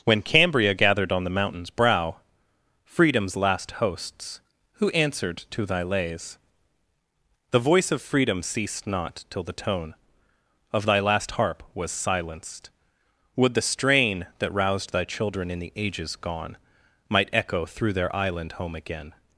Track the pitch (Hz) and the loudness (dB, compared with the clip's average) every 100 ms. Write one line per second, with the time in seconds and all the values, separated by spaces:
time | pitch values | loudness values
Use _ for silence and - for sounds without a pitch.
0 | - 107 - 156 175 135 104 98 104 101 | 6 4 6 6 6 4 4 6 4 4
1 | 92 92 90 95 101 87 87 - 120 98 | 2 0 0 0 -2 -4 -10 2 4 4
2 | 82 - _ _ _ _ _ _ _ - | 0 -8 _ _ _ _ _ _ _ 2
3 | 165 123 95 95 98 92 - - 110 82 | 4 4 -2 0 0 0 -4 -4 -4 -4
4 | - - - - _ _ _ _ 208 165 | -12 -14 -16 -16 _ _ _ _ 0 2
5 | 151 - 90 82 - - 98 90 90 98 | 0 -2 -6 -6 -10 -6 -4 -2 -2 -2
6 | 85 82 - - _ _ _ _ _ _ | -2 -8 -12 -18 _ _ _ _ _ _
7 | _ _ _ _ _ 123 123 185 - 147 | _ _ _ _ _ 0 4 4 4 -4
8 | - 143 127 92 - - 104 - - 95 | 0 0 2 0 -4 -6 -6 -8 -4 -4
9 | 85 - - 98 87 - - 92 80 - | -4 -10 -10 -10 -8 -6 -4 -4 -4 -14
10 | _ _ _ _ _ _ _ 110 104 101 | _ _ _ _ _ _ _ -2 2 4
11 | 101 104 - - 104 80 - - 85 - | 4 2 0 0 0 -2 -10 -8 -6 -4
12 | - 92 82 80 - - - _ _ _ | -2 -2 -2 -10 -14 -18 -20 _ _ _
13 | _ _ _ - 127 113 - - 131 139 | _ _ _ 2 2 4 -2 0 4 4
14 | 117 95 87 _ 95 101 98 98 - - | 4 -2 -6 _ -2 0 0 0 -2 -4
15 | 87 - 104 95 90 87 85 104 104 - | -2 -4 -4 -2 -4 -6 -8 -6 -6 -4
16 | 78 - 87 82 80 - _ _ _ _ | -10 -8 -8 -6 -8 -12 _ _ _ _
17 | _ 98 98 113 - 92 82 - 113 95 | _ 0 2 0 0 -2 -4 -2 -2 0
18 | 90 98 98 85 82 - 87 82 - 80 | -2 -2 -2 -4 -8 -6 -8 -8 -8 -10
19 | 78 - _ | -12 -18 _